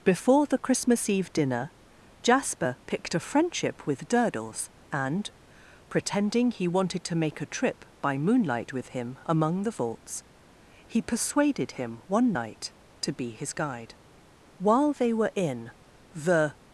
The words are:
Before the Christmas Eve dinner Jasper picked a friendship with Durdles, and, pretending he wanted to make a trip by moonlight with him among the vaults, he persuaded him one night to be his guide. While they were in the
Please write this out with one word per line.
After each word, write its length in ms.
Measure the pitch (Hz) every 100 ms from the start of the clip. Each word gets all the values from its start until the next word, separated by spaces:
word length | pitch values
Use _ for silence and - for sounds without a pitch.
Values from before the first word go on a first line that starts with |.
Before 440 | - 180 - 277 294
the 100 | 262
Christmas 520 | - 254 - 233 -
Eve 220 | 196 180
dinner 420 | - 139 120 143 - - - - -
Jasper 540 | - 262 269 - 127 123 -
picked 260 | - -
a 60 | 165
friendship 680 | - 285 349 - 131 -
with 220 | - 139 156
Durdles, 640 | 240 220 117 110 - - - -
and, 380 | 147 135 175 - - - - - - -
pretending 600 | - - 202 208 233 247
he 180 | - 175
wanted 360 | 180 185 175
to 120 | -
make 240 | 165 156 -
a 60 |
trip 400 | 143 - - - - -
by 160 | 139 135
moonlight 560 | 160 254 175 120 -
with 160 | 131 -
him 300 | 131 120 135 -
among 340 | 160 156 180
the 100 | 202
vaults, 520 | - 120 110 - - - - - - - - -
he 160 | 226
persuaded 720 | - 233 - 294 294 - 127
him 280 | - 120 113 -
one 260 | 202 254
night 420 | 156 113 107 - - - -
to 100 | -
be 200 | 147 120
his 200 | 110 139
guide. 440 | - 151 120 113 - - - - - - -
While 360 | 185 240 294
they 180 | 277 247
were 200 | 226 214 -
in 340 | 165 123 113 - - - -
the 420 | 165 156 170 151 - -